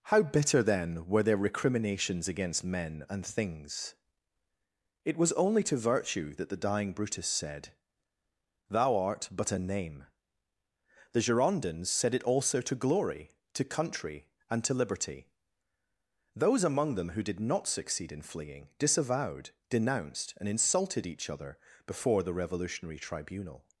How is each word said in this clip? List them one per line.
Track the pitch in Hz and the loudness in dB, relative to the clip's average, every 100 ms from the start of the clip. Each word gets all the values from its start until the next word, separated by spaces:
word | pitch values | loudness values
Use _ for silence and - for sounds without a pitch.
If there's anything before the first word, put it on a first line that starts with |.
How | - 214 | 6 4
bitter | 160 147 143 139 | 6 2 4 4
then | 107 98 85 82 85 | 6 2 0 -4 2
were | 107 | 4
their | 107 104 | 6 4
recriminations | 101 - 135 123 107 98 - 90 82 | 2 2 2 2 0 -2 -2 -2 -2
against | 87 90 82 | -2 -2 -2
men | 92 90 82 78 71 | -2 -4 -4 -8 -8
and | 98 | -8
things! | 90 - 101 80 71 - - - _ _ _ _ _ _ _ _ _ _ | -4 -2 -2 -4 -10 -10 -10 -14 _ _ _ _ _ _ _ _ _ _
It | - | -4
was | 160 170 | 2 2
only | - 185 220 | 4 4 4
to | - 135 | 2 2
virtue | 113 127 - 98 76 | 4 2 0 -4 -4
that | 73 90 | -6 -6
the | 95 101 | -2 0
dying | 104 101 | 0 -2
Brutus | 90 104 - - | -4 -4 -4 -2
said: | - 76 73 - _ _ _ _ _ _ _ _ _ _ | -2 -4 -10 -14 _ _ _ _ _ _ _ _ _ _
"Thou | 107 131 | 4 4
art | 107 92 104 - | 4 2 -2 -6
but | 95 104 | -2 0
a | 95 | 0
name." | 92 98 85 73 69 _ _ _ _ _ _ _ _ - - | 0 -2 -4 -10 -18 _ _ _ _ _ _ _ _ -20 -2
The | 120 | 0
Girondins | 113 117 151 196 98 82 90 | 4 4 4 2 -2 -4 -2
said | - 120 | 0 2
it | 120 | 0
also | - 131 - 123 | 2 2 2 0
to | - | -2
glory, | 127 131 185 123 73 76 _ _ | 0 2 2 0 -6 -12 _ _
to | - | -6
country, | 131 - 160 - 80 73 _ _ _ | -2 -2 -2 -4 -8 -10 _ _ _
and | 117 | -2
to | - | 0
liberty. | 127 123 95 - 69 - _ _ _ _ _ _ _ _ _ _ | 0 0 -2 -4 -8 -16 _ _ _ _ _ _ _ _ _ _
Those | - 160 254 | 0 4 4
among | 175 139 151 | 4 2 2
them | 101 87 | 0 -2
who | 95 | -2
did | 104 92 | -2 -2
not | 110 185 - | 0 0 0
succeed | - - - 76 | -4 -4 -6 -6
in | 76 | -10
fleeing, | - 85 76 69 - _ | -10 -10 -10 -12 -18 _
disavowed, | 147 170 127 127 120 67 - _ _ | 2 2 2 0 -2 -6 -12 _ _
denounced, | 120 113 131 76 - - - | 2 2 0 -4 -8 -10 -6
and | 101 | -2
insulted | 113 - - 190 - | 2 4 2 2 -2
each | 92 78 - | -4 -8 -8
other | 73 71 - - - | -6 -8 -12 -20 -18
before | - - 131 104 | -12 -2 2 4
the | 92 | 2
revolutionary | 87 85 90 87 - 85 76 | -2 -2 -2 -4 -6 -10 -10
tribunal. | - 80 73 92 92 67 _ _ | -8 -8 -8 -8 -10 -12 _ _